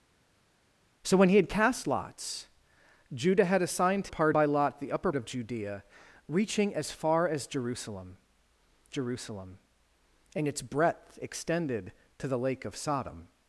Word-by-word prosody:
So 190 - +5
when 195 -2 +9
he 200 - +6
had 190 -6 +7
cast 230 +5 +2
lots, - - -4 0.7
Judah 190 - +4
had 190 0 +3
assigned 185 +2 +2
part 155 -1 +2
by 155 -1 +5
lot 145 -3 +1
the - - -7
upper - - 0
of 140 - -2
Judea, 110 -5 -7 0.5
reaching 205 +4 +1
as 150 - -3
far 165 +2 +2
as 155 -2 -3
Jerusalem 115 - -7 0.7
Jerusalem, 115 -8 -7 0.8
and 150 -1 -1
its 140 0 -3
breadth 145 +7 -1
extended 145 - -3 0.3
to 145 - -6
the 135 -1 -1
Lake 130 -2 -3
of 105 - -9
Sodom. 120 - -5
145 Hz, 140 wpm, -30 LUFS, 120-175 Hz, 0.8 s, when